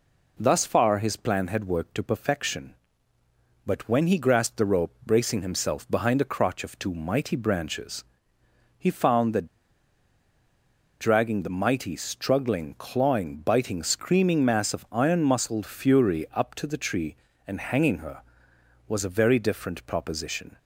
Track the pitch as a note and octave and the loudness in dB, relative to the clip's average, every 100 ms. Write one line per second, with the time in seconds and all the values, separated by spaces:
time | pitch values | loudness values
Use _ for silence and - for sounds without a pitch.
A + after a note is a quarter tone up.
0 | _ _ _ - A#2 E3+ - D#3+ A2+ G#2 | _ _ _ -2 2 2 2 4 4 2
1 | A2 - B2 G2 F2+ G#2+ G2 E2+ E2 - | 0 -4 -2 0 0 -4 -2 -2 -2 -8
2 | - A2 - C#3+ - - C2 - _ _ | -4 -4 -2 -4 -4 -8 -12 -20 _ _
3 | _ _ _ _ _ _ - F#2+ - A#2+ | _ _ _ _ _ _ -4 -4 0 2
4 | E3 F#3+ B2+ A#2+ A2+ - G2+ F#2+ E2+ _ | 2 2 4 2 2 -2 2 2 0 _
5 | - A2 A#2+ G#2+ F#2 F2 - D2 - F#2+ | 0 0 2 -4 -4 -4 -4 -4 -2 0
6 | F#2+ B2+ - - F#2+ - F#2+ - G2+ E2 | 2 0 -2 0 -2 -2 -14 -8 -6 -6
7 | D#2+ A#2 - C#3+ G#2+ F#2 D2+ - - - | -2 -2 -2 -2 0 -2 -2 -10 -10 -14
8 | - _ _ _ _ _ _ _ F3+ - | -16 _ _ _ _ _ _ _ -2 2
9 | C#3+ A#2 A#2 G#2+ E2+ _ _ _ _ _ | 4 4 2 0 -4 _ _ _ _ _
10 | _ _ _ _ _ _ _ _ _ _ | _ _ _ _ _ _ _ _ _ _
11 | A2+ A2 A#2 G#2 F2 F2+ G#2 C3 G#2 D2+ | 2 4 4 -2 -2 0 0 0 -4 -8
12 | - - - C3+ B2 F#2 D2+ - - B2 | -10 -8 0 2 2 -2 -4 -12 -6 0
13 | C3+ A#2+ E2 C#2+ E2+ A#2 - F2+ - - | 0 0 -2 -4 2 2 0 -6 -4 -6
14 | - F3+ F#3 E3 B2+ A2 G#2 - - A2+ | 0 2 4 2 2 2 -2 -8 -6 0
15 | D3 F3 D3 B2 - A2 - - C3+ C3+ | 2 2 2 2 0 -4 -6 -2 4 6
16 | A2+ D#2+ D2+ - - - D3+ D3 - G2 | 6 0 -2 -4 -4 -6 -8 -6 -4 -4
17 | D#2 - _ _ - G2 - B2+ D#3+ E2+ | -4 -8 _ _ -10 -10 -2 0 2 0
18 | D#2 - _ _ _ _ _ _ _ G#2+ | -6 -14 _ _ _ _ _ _ _ -4
19 | F#2+ F2+ A2 B2+ G#2+ F#2+ - F2 - E2+ | -2 2 4 4 2 -2 -6 -10 -6 -6
20 | - D#2+ F2 - - - | -4 -8 -8 -10 -12 -20